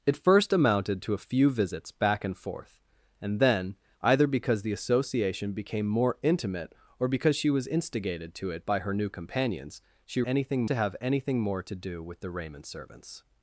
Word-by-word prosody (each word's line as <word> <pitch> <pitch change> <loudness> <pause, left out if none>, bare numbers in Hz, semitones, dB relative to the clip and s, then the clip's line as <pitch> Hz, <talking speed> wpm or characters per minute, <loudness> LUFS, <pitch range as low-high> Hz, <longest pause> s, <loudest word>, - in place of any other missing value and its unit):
It 140 0 +3
first 200 +3 +6
amounted 105 - +3
to 105 - -2
a 100 - -4
few 135 +3 +4
visits 105 -8 -3
back 105 -1 +1
and 95 -2 -4
forth, - - -11 0.4
and 105 0 -3
then, 100 -7 +3 0.3
either 135 +3 +6
because 125 -6 0
the 110 - -2
association 110 -4 0
became 105 +1 -4
more 115 +4 +1
intimate 100 - 0 0.3
or 125 - +2
because 140 +4 +2
she 150 0 +2
was 135 -2 0
instigated 100 - -3
to 95 - -5
it 85 +1 -8
by 100 -1 +1
her 100 0 -4
new 105 0 -1
companions, 95 - -4 0.2
she 125 - -2
anything 130 -1 0
to - - +1
have 105 -5 -1
anything 130 -1 0
more 100 -3 -2
to 100 +3 -9
do 90 -2 -9
with 85 +1 -13
the 95 - -7
Raymond 80 -5 -9
servants. - - -13
105 Hz, 190 wpm, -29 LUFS, 95-130 Hz, 0.4 s, first